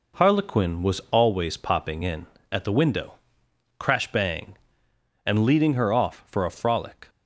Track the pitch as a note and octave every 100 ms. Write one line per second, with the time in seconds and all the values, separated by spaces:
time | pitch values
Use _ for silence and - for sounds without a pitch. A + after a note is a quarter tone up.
0 | _ - F#3 G3+ G3 A2 F2+ E2+ F#2 F#2
1 | - A2+ A#2 F#2 E2+ - - E2+ D#2 D#2
2 | F#2 D#2+ E2 _ _ G2 G#2 G#2+ D#3+ F#2+
3 | - - _ _ _ _ _ _ - B2+
4 | - A2 F#2+ D#2+ - - _ _ _ _
5 | _ _ - G#2+ A2+ D3+ D#3 B2+ G#2+ A#2+
6 | F#2+ - _ G#2 F2 - A#2 A2+ C2+ -
7 | - _